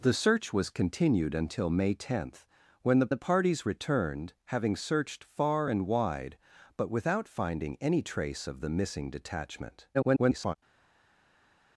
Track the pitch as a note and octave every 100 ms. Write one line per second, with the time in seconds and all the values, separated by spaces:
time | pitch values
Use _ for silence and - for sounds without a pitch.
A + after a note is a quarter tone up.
0 | C3 A2 G#3+ A3+ - G2+ F2+ - F2 -
1 | E3 G#2 D2+ D#2+ D#2+ - F2 F2 G2 G2
2 | - B2 C2+ - _ _ _ _ B2 B2+
3 | B2+ C3+ - F#3 F3+ D#3+ A2 F#2+ - C#3
4 | E2 C#2+ E2+ _ - B2+ A2 F#2+ - D3+
5 | C#3+ - - - D3 D3+ D3+ G#2+ F#2 A#2
6 | G#2+ C#2+ C2 - _ - - - F#2+ A2+
7 | D#3+ G3+ - - F2+ E2 D2+ C2+ C#3+ E3+
8 | A2+ - D2+ C#2+ - C2 D2+ E2+ G2 D#2+
9 | C#2 C#2 - E2+ D2 - B1 - - C3+
10 | C3 C3+ B2+ - G#2 - _ _ _ _
11 | _ _ _ _ _ _ _